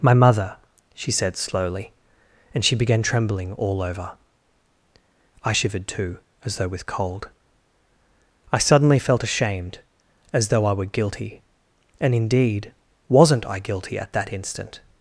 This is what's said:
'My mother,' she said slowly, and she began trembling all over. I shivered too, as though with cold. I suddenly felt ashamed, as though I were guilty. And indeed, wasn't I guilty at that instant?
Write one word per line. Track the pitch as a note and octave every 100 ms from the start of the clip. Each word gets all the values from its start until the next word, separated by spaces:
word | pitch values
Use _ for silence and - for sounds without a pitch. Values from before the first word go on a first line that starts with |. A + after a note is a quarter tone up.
'My | C3+
mother,' | B2 B2 G#2+ F#2+ - _ _ _
she | - -
said | - F#2+ -
slowly, | - F#2+ F2+ F#2 G2 _ _ _ _ _ _
and | -
she | -
began | A2+ A#2+ A2+
trembling | A2 A#2+ A2 G2 F#2
all | G2+ G#2 G2
over. | F2+ F2 E2+ - _ _ _ _ _ _ _ _ _ _ _ _
I | A2
shivered | G#2+ A2+ G2+ F#2+
too, | - F#2 F2+ _ _
as | - -
though | F#2
with | F#2
cold. | - - F#2+ F#2+ - _ _ _ _ _ _ _ _ _ _ _ -
I | B2+
suddenly | - D3 D3 C3+
felt | - B2
ashamed, | A2 - A2+ F#2+ F2+ - _ _ _ _ _
as | B2+ G#2
though | A#2
I | G#2
were | G2
guilty. | F#2+ - G#2 - - - _ _ _ _ _ _
And | C#3+
indeed, | A#2+ A2+ B2+ B2 G#2 - _ _ _ _
wasn't | C3 D#3+ C3
I | - F#2+
guilty | G2 G2 - G2+
at | G2
that | G#2+ G2
instant? | G2 F2+ - G2+ - _ _